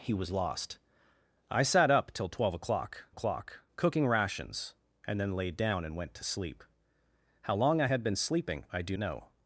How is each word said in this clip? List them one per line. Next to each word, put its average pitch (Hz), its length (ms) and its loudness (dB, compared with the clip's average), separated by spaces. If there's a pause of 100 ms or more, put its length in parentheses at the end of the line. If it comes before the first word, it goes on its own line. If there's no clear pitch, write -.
(he 117 140 0
was 90 160 -2
lost). 92 480 -2 (720)
I 117 100 2
sat 147 300 6
up 139 200 4
till 98 160 -4
twelve 95 280 0
o'clock - 540 -4
o'clock, - 520 -6 (160)
cooking 160 300 2
rations, - 680 0 (320)
and 104 140 -2
then 98 160 0
laid 90 180 -2
down 101 300 0
and 78 100 -8
went 82 200 -6
to - 100 -14
sleep. 82 400 -6 (800)
How - 120 -2
long 147 280 4
I 131 60 2
had 127 180 0
been 110 120 2
sleeping 92 560 -2
I 90 120 -4
do 92 120 -2
know. 90 320 -4 (180)